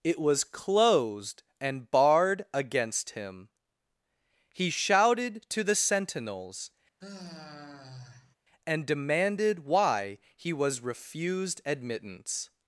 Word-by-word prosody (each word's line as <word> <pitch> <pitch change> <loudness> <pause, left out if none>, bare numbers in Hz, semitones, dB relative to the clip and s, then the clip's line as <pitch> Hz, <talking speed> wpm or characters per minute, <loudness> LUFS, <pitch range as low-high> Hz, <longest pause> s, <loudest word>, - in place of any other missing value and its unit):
It 170 +1 0
was 145 -2 +3
closed 120 - +1 0.2
and 135 -4 -6
barred 175 +9 +5
against 120 -4 -2
him. 95 -2 -13 1.0
He 180 -1 -1
shouted 225 +5 +3
to 220 - -1
the 210 0 +2
sentinels, 110 - -1 1.9
and 155 -2 -2
demanded 175 +8 0
why 105 - +1 0.2
he 170 -1 -5
was 140 -4 -1
refused 170 +9 -5
admittance. 115 -9 -6
150 Hz, 90 wpm, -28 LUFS, 120-195 Hz, 1.9 s, barred